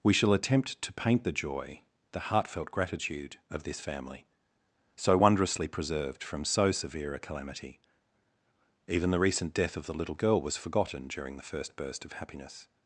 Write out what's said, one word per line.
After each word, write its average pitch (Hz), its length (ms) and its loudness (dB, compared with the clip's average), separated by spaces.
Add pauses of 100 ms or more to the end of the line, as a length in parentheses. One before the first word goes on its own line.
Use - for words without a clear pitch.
We 104 100 8
shall 104 200 6
attempt 131 480 2
to - 120 -10
paint 120 320 2
the 85 80 0
joy, 69 500 -6 (300)
the 90 80 -6
heartfelt - 520 -2
gratitude 80 640 -4 (140)
of 78 140 -6
this 76 180 -8
family, 65 440 -8 (720)
so 92 220 6
wondrously 95 520 6
preserved 76 560 -4
from 76 220 -6
so 98 260 4
severe 73 440 -4
a 65 40 -8
calamity; 69 640 -10 (1040)
even 87 240 2
the 90 80 4
recent 92 340 2
death 87 220 0
of 78 120 -8
the 80 80 -6
little 82 200 -6
girl 110 260 4
was 73 140 -4
forgotten 82 520 -2
during 69 300 -10
the 69 60 -16
first - 340 -8
burst 69 280 -8
of 73 80 -14
happiness. - 560 -14 (160)